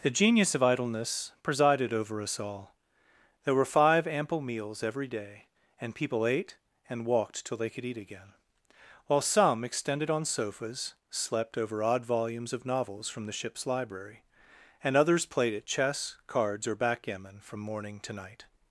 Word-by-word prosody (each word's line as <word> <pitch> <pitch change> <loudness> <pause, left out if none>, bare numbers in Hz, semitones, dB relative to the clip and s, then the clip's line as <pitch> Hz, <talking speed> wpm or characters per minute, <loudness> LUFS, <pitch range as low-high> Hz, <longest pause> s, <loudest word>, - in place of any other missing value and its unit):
The 145 - +4
genius 200 - +6
of 140 - +1
Idleness 120 -3 +1
presided 145 -5 +4
over 110 -1 -3
us 105 - -3
all. 100 -2 -9 0.7
There 140 - +3
were 135 +3 +4
five 160 +2 +7
ample 150 +1 -2
meals 110 -5 -7
every 135 +5 -3
day, 105 -3 -10 0.3
and 120 -1 -7
people 140 -6 -1
ate, 120 +3 0 0.3
and 120 -2 -6
walked 120 -3 0
till 120 - -6
they 115 0 -3
could 130 +2 -10
eat 125 -2 -6
again; 100 0 -17 0.7
while 145 -1 +3
some, 165 - +5
extended 140 +5 -2
on 155 0 0
sofas, 115 0 -4 0.2
slept 115 0 -2
over 110 -1 -3
odd 120 +2 +2
volumes 115 0 -2
of 130 -1 -6
novels 120 -5 -3
from 110 -2 -9
the 105 - -6
ship's 115 +3 -6
library, 110 -5 -5 0.6
and 135 0 +3
others 170 +3 +5
played 120 -7 +1
at 105 - -8
chess, 140 -1 0
cards, 105 +1 -1
or 110 - -1
backgammon 105 -4 -3
from 105 +1 -13
morning 105 -1 -8
to 115 - -10
night. 95 -2 -14
115 Hz, 165 wpm, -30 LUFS, 105-135 Hz, 0.7 s, five